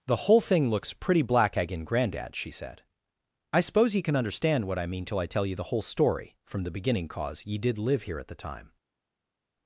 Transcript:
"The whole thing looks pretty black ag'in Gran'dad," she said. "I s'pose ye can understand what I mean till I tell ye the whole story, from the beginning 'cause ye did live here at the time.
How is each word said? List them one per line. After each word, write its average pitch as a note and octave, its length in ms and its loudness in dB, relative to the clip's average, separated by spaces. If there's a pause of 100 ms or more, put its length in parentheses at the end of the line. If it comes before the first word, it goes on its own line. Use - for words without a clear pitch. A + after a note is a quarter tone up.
"The B2 80 4 (120)
whole A3 140 8
thing D#3 280 2
looks G#2+ 240 -2
pretty F3+ 280 2
black A#2 360 2
ag'in E2+ 280 -2
Gran'dad," A#2 500 -2
she - 160 -8
said. A#1+ 300 -8 (720)
"I E3 80 4
s'pose G#3+ 340 4
ye G3 60 4
can D3+ 140 0
understand B2+ 500 2
what F#2 140 -2
I F2 80 -2
mean F#2 180 -4
till G2 140 -2
I F2 80 0
tell G2+ 180 0
ye G2 80 -2
the F#2 160 -4
whole A#2 120 0
story, - 640 0
from G2 180 -4
the F2 80 -4
beginning F#2+ 360 -2
'cause D2+ 380 -8
ye G#2 120 -4
did A2 200 -2
live A#2+ 260 -2
here D#2+ 160 -6
at C2 80 -12
the - 80 -12
time. C2 360 -12 (960)